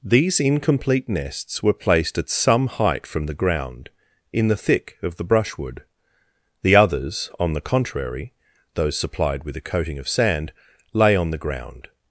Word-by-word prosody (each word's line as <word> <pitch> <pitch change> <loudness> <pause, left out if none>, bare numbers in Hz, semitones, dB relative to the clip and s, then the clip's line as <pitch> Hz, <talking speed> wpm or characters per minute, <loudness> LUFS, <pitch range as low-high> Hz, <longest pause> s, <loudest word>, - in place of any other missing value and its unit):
These 155 +10 +4
incomplete 140 -2 +1
nests 70 - -5
were - - +3
placed - - +1
at - - -3
some 120 +3 +4
height 125 - -1
from 75 -2 -5
the 75 - -6
ground, 70 -8 -3 0.4
in 110 -1 +2
the 110 -1 +2
thick - - -1
of 85 -1 -5
the - - -5
brushwood; 85 - -1 0.8
the 95 +2 +6
others, 105 -2 +4
on 85 -2 0
the 75 - -4
contrary, 115 - -3 0.4
those 75 - -1
supplied 70 0 -2
with 75 -3 -9
a - - -8
coating 75 -4 -4
of 65 - -6
sand, 75 +1 +1 0.4
lay 110 -2 +6
on 85 -3 0
the 80 - -4
ground. 70 -4 -9
85 Hz, 165 wpm, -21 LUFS, 75-115 Hz, 0.8 s, the